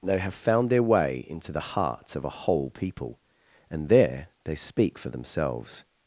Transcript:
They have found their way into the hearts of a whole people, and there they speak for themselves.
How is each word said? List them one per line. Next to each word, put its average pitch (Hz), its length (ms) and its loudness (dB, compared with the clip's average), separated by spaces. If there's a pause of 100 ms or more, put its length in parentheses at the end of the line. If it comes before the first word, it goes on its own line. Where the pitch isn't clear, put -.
They 95 140 2
have 92 160 -4
found 117 360 2
their 123 140 4
way 80 440 4
into 80 240 -10
the 73 80 -2
hearts - 560 -4
of 67 80 -4
a 71 60 -4
whole 71 400 0
people, 64 500 -8 (500)
and 78 200 -6
there 76 400 4 (160)
they 80 100 -4
speak - 440 -2
for - 120 -10
themselves. 62 760 -6 (220)